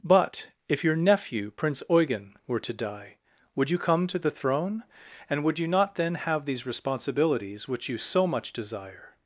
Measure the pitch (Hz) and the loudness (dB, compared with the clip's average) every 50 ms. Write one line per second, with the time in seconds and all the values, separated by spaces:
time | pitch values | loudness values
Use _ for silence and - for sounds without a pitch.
0 | - 156 185 190 170 - - - - - _ _ _ - 151 - - 160 156 160 | 6 6 6 6 6 2 -4 -12 -12 -14 _ _ _ -2 -2 2 2 0 2 4
1 | 170 196 202 196 - - 127 107 101 107 _ - - 151 143 - - - 170 170 | 6 4 4 4 2 -6 -4 -4 -4 -6 _ -4 -4 -2 -2 -4 0 4 4 4
2 | 160 139 123 101 101 101 - _ _ - 123 113 - - 117 104 113 104 104 104 | 4 4 -2 -6 -6 -14 -20 _ _ -4 -4 -2 -2 -4 -6 -6 -6 -6 -6 -10
3 | 101 - - _ _ _ _ _ _ _ _ 135 135 139 175 175 - - 165 170 | -14 -18 -20 _ _ _ _ _ _ _ _ -2 0 0 0 0 2 2 2 2
4 | 185 180 - 175 156 151 - - - 131 131 147 170 196 214 220 - _ _ - | 2 -2 -2 -2 -2 -2 -2 0 0 0 0 0 -2 -4 -6 -8 -10 _ _ -20
5 | - - - - - _ 143 147 147 156 151 170 165 165 180 190 202 196 _ - | -20 -20 -20 -20 -6 _ -4 0 0 0 0 0 -2 2 2 2 2 2 _ -2
6 | 165 170 170 156 - 170 160 156 143 143 135 123 - 127 117 - _ 135 135 123 | -2 -2 -2 -4 -2 -2 -2 -2 0 -4 -6 -4 -4 -4 -6 -2 _ -2 -2 -2
7 | - 147 123 139 156 165 143 113 101 98 101 107 - - 123 - - - 123 107 | -4 -2 2 2 2 2 2 0 -2 -6 -10 -10 -6 -6 -6 -4 -4 -6 -4 -4
8 | - - - 185 185 180 147 117 - - - 123 107 104 110 101 98 95 95 - | -4 0 2 2 2 2 0 -2 -4 -4 -8 -6 -6 -6 -8 -8 -10 -12 -16 -18
9 | - - _ _ _ | -20 -20 _ _ _